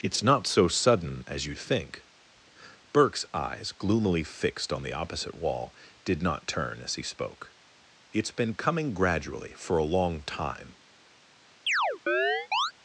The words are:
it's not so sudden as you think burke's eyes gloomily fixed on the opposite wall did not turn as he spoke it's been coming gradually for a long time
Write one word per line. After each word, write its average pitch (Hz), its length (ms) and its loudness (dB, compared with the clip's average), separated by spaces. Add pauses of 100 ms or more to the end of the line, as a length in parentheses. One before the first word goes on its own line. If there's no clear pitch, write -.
it's 92 200 -2
not 123 240 6
so 95 200 6
sudden 82 600 2
as 71 180 -6
you 73 80 -6
think 76 520 -4 (880)
burke's 139 400 4
eyes - 400 -4
gloomily 95 500 4
fixed - 480 -4
on 71 100 -2
the 65 120 -6
opposite 82 420 -6
wall 64 380 -4 (320)
did 85 160 0
not 82 260 -2
turn 60 320 -4
as - 140 -6
he - 80 -6
spoke - 520 -10 (600)
it's 107 180 -2
been 113 220 -2
coming 156 400 -2
gradually 80 640 0
for - 180 -2
a 80 160 2
long 87 300 0
time - 540 -8 (2000)